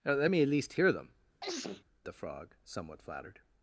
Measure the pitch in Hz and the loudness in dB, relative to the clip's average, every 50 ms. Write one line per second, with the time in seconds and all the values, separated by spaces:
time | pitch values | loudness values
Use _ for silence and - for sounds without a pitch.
0 | _ 143 143 139 147 175 190 165 143 139 147 147 - - - - 180 185 120 80 | _ 0 2 2 4 4 6 6 4 6 4 0 0 0 0 4 4 4 4 2
1 | 65 - _ _ _ _ _ _ - 381 349 277 - - 190 - _ _ _ _ | -4 -12 _ _ _ _ _ _ -8 -6 -6 -6 -6 -8 -10 -12 _ _ _ _
2 | _ 87 - - - 78 73 69 82 - - _ _ - - 101 82 80 78 - | _ -14 -12 -10 -10 -8 -8 -10 -12 -16 -20 _ _ -10 -8 -8 -8 -8 -14 -16
3 | - - 80 69 - - 104 - _ _ _ _ | -14 -12 -10 -10 -12 -12 -18 -20 _ _ _ _